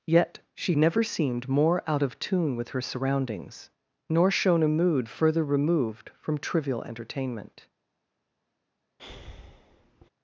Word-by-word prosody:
Yet 170 +1 +3 0.2
she 175 - -1
never 165 +9 +4
seemed 135 - -2
more 155 +6 +3
out 145 -2 0
of 130 -3 -2
tune 165 - -1
with 120 0 -5
her 130 - -3
surroundings 135 -3 -4 0.4
nor 170 +4 +4
shown 175 -4 +3
a 155 - +4
mood 155 -6 +2
further 160 +6 +2
removed 140 -6 0
from 155 -1 -4
trivial 140 -5 -2
entertainment. 115 0 -8
145 Hz, 115 wpm, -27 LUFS, 130-165 Hz, 0.4 s, never